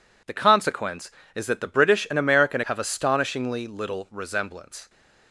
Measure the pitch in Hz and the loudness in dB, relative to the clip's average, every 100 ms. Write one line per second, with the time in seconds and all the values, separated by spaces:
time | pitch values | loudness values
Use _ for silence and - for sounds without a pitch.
0 | _ _ - - 202 214 - - 98 87 | _ _ -14 0 4 4 2 -4 -6 -6
1 | - _ _ 110 113 117 98 131 156 208 | -14 _ _ -8 -4 -4 0 4 6 4
2 | - 151 139 139 143 127 120 113 107 - | 2 -2 4 4 4 0 -4 -4 -4 -2
3 | 139 139 135 135 123 120 117 104 104 95 | 0 0 0 -4 -4 -6 -8 -8 -6 -6
4 | 95 101 92 101 101 87 - - - _ | -8 -12 -6 -4 -4 -12 -16 -18 -20 _
5 | _ _ _ | _ _ _